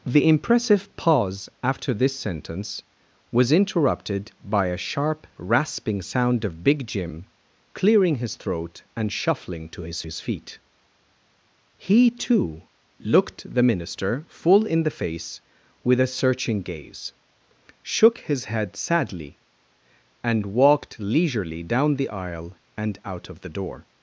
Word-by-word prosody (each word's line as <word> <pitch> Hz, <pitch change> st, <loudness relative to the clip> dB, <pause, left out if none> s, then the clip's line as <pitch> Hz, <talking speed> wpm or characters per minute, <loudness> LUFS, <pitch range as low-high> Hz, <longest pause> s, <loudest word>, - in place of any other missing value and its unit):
The 145 Hz, +5 st, +4 dB
impressive 205 Hz, +5 st, +4 dB
pause 100 Hz, -, +1 dB
after 130 Hz, 0 st, -1 dB
this 135 Hz, +5 st, +1 dB
sentence 90 Hz, -, -6 dB, 0.5 s
was 125 Hz, +2 st, +4 dB
interrupted 150 Hz, -, +2 dB
by 100 Hz, -2 st, +1 dB
a 90 Hz, 0 st, -2 dB
sharp, 150 Hz, -, -2 dB
rasping 110 Hz, -, 0 dB
sound 125 Hz, +5 st, 0 dB
of 85 Hz, -5 st, -5 dB
Big 140 Hz, -3 st, +3 dB
Jim 85 Hz, -5 st, -6 dB, 0.5 s
clearing 195 Hz, -5 st, +5 dB
his 120 Hz, -3 st, -4 dB
throat 85 Hz, -1 st, -6 dB, 0.2 s
and 110 Hz, -2 st, -1 dB
shuffling 90 Hz, -, -3 dB
to 85 Hz, -, -10 dB
his 85 Hz, 0 st, -5 dB
his 80 Hz, -1 st, -7 dB
feet. -, -, -7 dB, 1.2 s
He, 235 Hz, +6 st, +5 dB
too, 225 Hz, -, 0 dB, 0.4 s
looked -, -, +1 dB
the 125 Hz, -, +4 dB
minister 110 Hz, -, 0 dB
full 195 Hz, +6 st, +4 dB
in 165 Hz, -5 st, +1 dB
the 155 Hz, -, 0 dB
face 80 Hz, -, -6 dB, 0.5 s
with 125 Hz, +1 st, +4 dB
a 130 Hz, -, +4 dB
searching 130 Hz, -5 st, 0 dB
gaze, 85 Hz, -5 st, -9 dB, 0.7 s
shook 225 Hz, +1 st, +5 dB
his 140 Hz, -4 st, -3 dB
head 110 Hz, -3 st, -3 dB
sadly, 90 Hz, -, -2 dB, 0.8 s
and 115 Hz, -4 st, 0 dB
walked 140 Hz, +8 st, +4 dB
leisurely 105 Hz, -, 0 dB
down 140 Hz, -, +2 dB
the 135 Hz, 0 st, -2 dB
aisle 90 Hz, -3 st, -8 dB, 0.2 s
and 105 Hz, -2 st, -4 dB
out 95 Hz, -3 st, -8 dB
of -, -, -12 dB
the -, -, -10 dB
door. -, -, -7 dB
115 Hz, 130 wpm, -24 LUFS, 90-150 Hz, 1.2 s, clearing